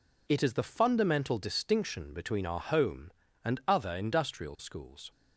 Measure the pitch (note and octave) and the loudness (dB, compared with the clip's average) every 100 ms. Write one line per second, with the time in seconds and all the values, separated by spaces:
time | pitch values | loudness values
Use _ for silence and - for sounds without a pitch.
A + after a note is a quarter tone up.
0 | _ _ _ D3 C#3+ B2+ - - A#3+ A#3+ | _ _ _ 2 2 0 -4 2 4 4
1 | G3 D3 C3+ A#2 G2+ - - A3 G3 - | 4 2 2 -2 0 -4 0 0 0 -6
2 | C#2+ D2 - G#2+ F2+ E2+ - D#3 A#2+ C2 | -8 -8 -2 -2 0 -2 0 2 2 -2
3 | D#2 _ _ _ A2+ B2+ - F#3+ G2 F2 | -14 _ _ _ -4 -2 2 2 2 -4
4 | G#2+ D#3+ D3+ - D#2 C#2+ - E2 C2 C2+ | 0 0 0 -6 -10 -10 -12 -12 -12 -16
5 | - _ _ | -20 _ _